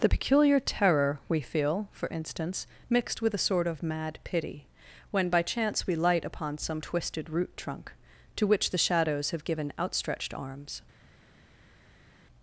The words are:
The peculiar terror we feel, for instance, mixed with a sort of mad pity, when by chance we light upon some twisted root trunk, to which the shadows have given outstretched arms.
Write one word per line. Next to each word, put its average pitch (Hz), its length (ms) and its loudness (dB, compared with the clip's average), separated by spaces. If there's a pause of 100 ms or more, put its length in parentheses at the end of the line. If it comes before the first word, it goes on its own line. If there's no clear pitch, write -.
The 208 80 4
peculiar 285 520 6
terror 147 680 2
we 160 140 2
feel, 160 500 0
for - 160 -6
instance, 165 580 -6 (220)
mixed 240 320 0
with 226 140 0
a - 100 -4
sort 175 240 2
of 160 140 -4
mad 156 420 -4
pity, 151 420 -4 (440)
when 185 180 0
by 175 140 4
chance 214 440 -2
we 180 80 0
light 170 300 2
upon 151 320 -6
some 156 240 -4
twisted 156 540 -4
root 165 260 -2
trunk, - 360 -10 (420)
to 220 100 2
which 196 240 2
the - 80 -2
shadows 160 540 2
have 160 120 -6
given 151 360 -2
outstretched - 560 -4
arms. 139 460 -10 (1600)